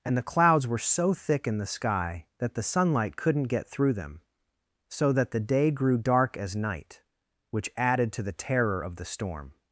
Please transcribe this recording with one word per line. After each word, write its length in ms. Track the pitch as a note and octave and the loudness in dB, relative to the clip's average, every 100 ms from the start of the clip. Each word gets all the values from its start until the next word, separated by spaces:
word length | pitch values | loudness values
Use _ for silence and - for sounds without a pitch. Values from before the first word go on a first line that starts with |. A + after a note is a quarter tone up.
And 140 | - B2 | 0 -2
the 60 | |
clouds 440 | - E3+ E3+ D#3+ B2 | 0 4 6 4 2
were 100 | A#2 | -2
so 360 | - - F3 | 0 0 0
thick 340 | F#3 - D3 - | 0 0 0 0
in 100 | G#2+ | -2
the 100 | G2+ | -4
sky 600 | - A#2 G2 F2 E2 - _ | -4 0 0 -2 -6 -14 _
that 160 | A#2+ | -4
the 80 | - | -4
sunlight 540 | - F#3 F3+ C3+ G#2+ - | -2 2 2 2 0 -2
couldn't 280 | E3 D3 | 0 0
get 240 | B2+ A#2 - | 0 -2 -4
through 260 | - C#3 | 0 2
them; 280 | G#2 D2 D2+ _ _ _ _ _ _ _ | 2 -6 -12 _ _ _ _ _ _ _
so 220 | - C#3+ | 0 2
that 200 | C3+ B2 | 2 2
the 80 | - | -2
day 320 | G#2+ C3+ D3+ | 0 2 2
grew 260 | C#3 C3+ B2 | 2 2 2
dark 400 | A#2+ B2+ C3 - | 4 4 2 -2
as 180 | G2 G#2 | -6 -4
night, 460 | G#2+ E2 - - _ _ _ _ _ | -4 -6 -10 -20 _ _ _ _ _
which 200 | A2 - - | -6 -4 -2
added 360 | B2 B2+ A#2 | 0 2 0
to 80 | - | -2
the 100 | G2 | -8
terror 500 | - - B2+ A2+ F#2 | -8 -2 0 2 0
of 160 | D#2+ E2 | -4 -10
the 100 | E2+ | -12
storm. 480 | - G2+ D#2 C#2 _ _ | -8 -6 -6 -12 _ _